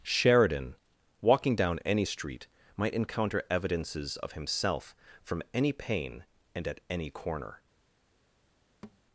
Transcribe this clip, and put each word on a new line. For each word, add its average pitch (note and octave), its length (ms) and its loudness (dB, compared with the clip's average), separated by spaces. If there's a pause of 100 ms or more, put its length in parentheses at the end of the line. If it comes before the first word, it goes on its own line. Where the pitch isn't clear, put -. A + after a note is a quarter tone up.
Sheridan D#2+ 720 4 (440)
walking B2+ 340 4
down F2+ 300 2
any G2+ 200 2
street - 440 -6 (300)
might G#2 180 0
encounter G#2+ 560 0
evidences E2+ 640 -2
of - 160 -8
himself - 640 -2 (260)
from - 220 -4 (100)
any C3+ 200 2
pane C2+ 520 -6 (300)
and F2 120 -4
at D2+ 120 -6 (100)
any E2+ 200 -4
corner. D2 520 -8 (1500)